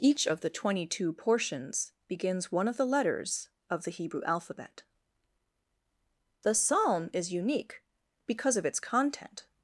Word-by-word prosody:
Each 285 +2 +6
of 155 - 0
the 160 - -1
twenty 190 -2 -1
two 175 -1 -1
portions 170 - 0 0.2
begins 185 0 -2
one 180 +4 +2
of 240 - -1
the 270 +1 +2
letters 280 +2 0 0.2
of 170 -2 -2
the 170 - -4
Hebrew 170 -1 -6
alphabet. 170 +1 -4 1.6
The 215 - +3
Psalm 220 - +4
is 180 0 -2
unique 180 +11 -2 0.4
because 245 0 +1
of 200 - -1
its - - +1
content. 265 +4 -1
190 Hz, 145 wpm, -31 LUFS, 170-245 Hz, 1.6 s, Each